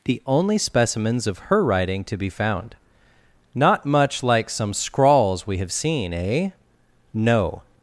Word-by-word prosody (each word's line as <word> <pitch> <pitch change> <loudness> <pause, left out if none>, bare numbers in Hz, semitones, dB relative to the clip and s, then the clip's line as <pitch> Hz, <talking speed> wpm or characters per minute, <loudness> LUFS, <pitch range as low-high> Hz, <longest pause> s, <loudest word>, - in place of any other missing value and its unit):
The 130 -2 -2
only 170 +11 +2
specimens 120 - 0
of 100 -4 -3
her 200 +2 +4
writing 95 - -1
to 105 - -7
be 100 0 -5
found. 105 +3 -4 0.8
Not - - +3
much 145 -1 +2
like 115 -2 +2
some 110 -2 -4
scrawls 100 -3 +3
we 95 -2 -4
have 95 -3 -6
seen, 150 - -2
eh?" 105 - -2 0.6
"No." 110 -2 0
115 Hz, 145 wpm, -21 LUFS, 95-140 Hz, 0.8 s, her